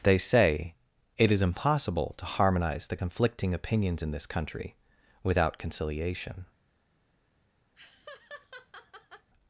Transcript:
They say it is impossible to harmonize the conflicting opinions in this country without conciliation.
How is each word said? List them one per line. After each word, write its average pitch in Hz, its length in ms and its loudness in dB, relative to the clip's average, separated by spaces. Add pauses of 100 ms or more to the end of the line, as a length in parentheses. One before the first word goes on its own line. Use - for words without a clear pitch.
They 95 140 6
say 82 560 4 (460)
it 110 120 6
is 98 120 4
impossible 90 720 0
to - 80 -12
harmonize 87 640 0
the - 100 -6
conflicting 92 580 -2
opinions 90 520 -2
in 78 80 -4
this 76 160 -6
country - 480 -8 (480)
without 87 340 2
conciliation. 82 880 -6 (3000)